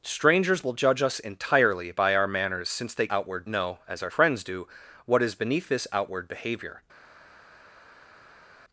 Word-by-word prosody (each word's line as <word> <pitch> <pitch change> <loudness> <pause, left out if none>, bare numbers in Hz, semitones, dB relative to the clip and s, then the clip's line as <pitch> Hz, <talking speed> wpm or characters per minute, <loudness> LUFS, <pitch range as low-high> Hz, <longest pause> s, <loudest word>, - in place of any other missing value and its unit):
Strangers 180 +3 +3
will 125 -2 -3
judge 130 +2 +2
us 135 -1 0
entirely 90 -3 +2
by 95 +1 +3
our 95 0 +4
manners, 95 -2 -2
since 120 -2 -5
they - - -1
outward 95 -2 -4
know, 90 -4 -3
as - - -8
our - - -5
friends - - +3
do, 90 -1 -9 0.4
what 125 0 +3
is 115 -5 -1
beneath 145 - -2
this - - -1
outward 95 -3 -4
behavior. 115 -1 -8
100 Hz, 150 wpm, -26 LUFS, 95-125 Hz, 0.4 s, our